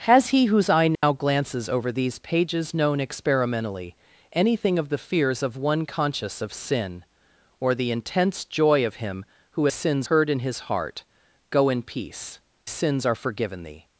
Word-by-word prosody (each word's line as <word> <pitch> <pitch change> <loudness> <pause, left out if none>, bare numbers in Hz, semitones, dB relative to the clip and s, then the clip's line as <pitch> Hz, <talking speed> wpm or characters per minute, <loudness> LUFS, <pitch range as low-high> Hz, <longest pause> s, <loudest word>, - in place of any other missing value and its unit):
Has 245 +2 +8
he 265 0 +6
whose 210 -4 +4
eye 160 0 +6
now 150 -2 +3
glances 140 -4 -1
over 125 0 -1
these 125 -2 -2
pages 165 +1 -1
known 150 -3 +2
experimentally 115 - -2 0.4
anything 200 0 +2
of 150 -3 -3
the 145 - -1
fears 140 -6 0
of 135 -2 -3
one 150 +4 0
conscious 145 - -3
of 110 - -5
sin, 95 -10 -4 0.5
or 130 -1 +2
the 125 -1 -2
intense 180 +11 -1
joy 150 -3 +4
of 115 - -2
him 95 -4 -7 0.3
who 150 -3 +1
sins 140 -2 -1
heard 155 +3 +3
in 145 - +1
his 125 -1 -6
heart, - - -3 0.5
"Go 140 -1 +4
in 125 -2 -1
peace, 110 - -9 0.3
sins 140 -5 -1
are 115 -2 +3
forgiven 105 -8 -5
thee." 75 0 -17
140 Hz, 165 wpm, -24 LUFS, 120-160 Hz, 0.5 s, Has